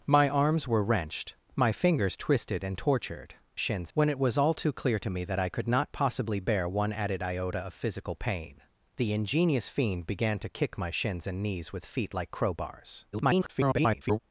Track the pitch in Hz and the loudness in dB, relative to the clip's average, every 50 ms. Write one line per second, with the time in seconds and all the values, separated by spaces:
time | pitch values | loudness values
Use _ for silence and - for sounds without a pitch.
0 | _ - 143 147 143 139 - 143 143 156 160 160 - 123 117 107 101 104 113 95 | _ 6 6 6 6 6 4 4 4 4 4 2 2 2 2 2 4 4 2 2
1 | 80 78 - - - - - _ _ _ - - 131 113 104 - - 180 170 131 | 2 -2 -6 -8 -8 -10 -14 _ _ _ 0 2 4 4 4 4 4 4 4 4
2 | 101 92 - - - - 143 123 - - 104 85 92 95 95 - - 147 139 123 | 2 0 0 -2 0 2 2 2 2 0 -2 -2 -2 -4 -4 0 0 2 2 2
3 | - - 85 73 - - - - _ _ _ - - - 110 92 85 - - 151 | 0 -6 -8 -10 -12 -16 -20 -20 _ _ _ -6 -2 -2 -2 -2 -4 -2 0 2
4 | 151 151 147 131 135 123 113 143 143 156 160 - - 156 - - - 135 113 104 | 2 2 2 2 0 2 4 4 2 2 2 2 -2 -2 -2 0 0 0 0 0
5 | - 107 92 90 90 85 95 92 92 90 - - 98 113 117 131 147 _ - - | 0 -2 -2 -2 -2 -2 0 0 0 0 -2 -2 0 0 0 0 0 _ -2 0
6 | 143 127 - - 113 107 107 101 95 107 107 98 87 87 95 101 104 107 107 107 | 0 0 2 0 -2 -2 -2 -2 0 0 0 0 0 0 0 0 0 0 -2 -2
7 | 104 101 98 90 92 90 90 90 90 92 87 92 92 95 - - - 113 98 104 | -2 -2 -2 -2 -2 -4 -2 -2 -2 -2 -4 -4 -6 -8 -8 -4 -4 -2 -2 -4
8 | - - 85 _ - 117 98 85 80 - - 67 - _ _ _ _ _ _ - | -6 -6 -6 _ -2 -2 -2 -4 -6 -10 -16 -20 -20 _ _ _ _ _ _ -2
9 | 127 104 107 107 104 101 - 156 180 170 147 120 - - - - 131 107 92 90 | 0 0 0 0 0 0 2 2 4 4 2 2 0 -2 0 0 0 0 0 -2
10 | 82 - 101 90 117 110 107 98 - 98 _ - 147 - - - 90 87 - - | -4 -6 -2 0 0 0 0 -2 -6 -8 _ -4 -4 -4 -2 -6 -4 -4 -2 -2
11 | - 110 92 87 - 98 92 95 104 107 98 90 80 - - 90 - - - 131 | -2 -2 -4 -4 -4 -6 -4 -2 -2 -2 -2 -4 -6 -6 -8 -8 -10 -6 -4 -4
12 | 107 - - 92 101 - - - 123 101 85 - 82 - - - - - - - | -4 -4 -4 -6 -6 -6 -4 -2 -2 -2 -2 -4 -8 -8 -10 -14 -14 -12 -12 -12
13 | - _ - 104 - 135 165 185 180 - - - 139 139 131 131 - 120 107 - | -12 _ -6 0 0 2 2 2 0 -2 -2 0 0 2 2 4 4 4 2 2
14 | - - 104 113 _ _ | 0 -2 -2 -2 _ _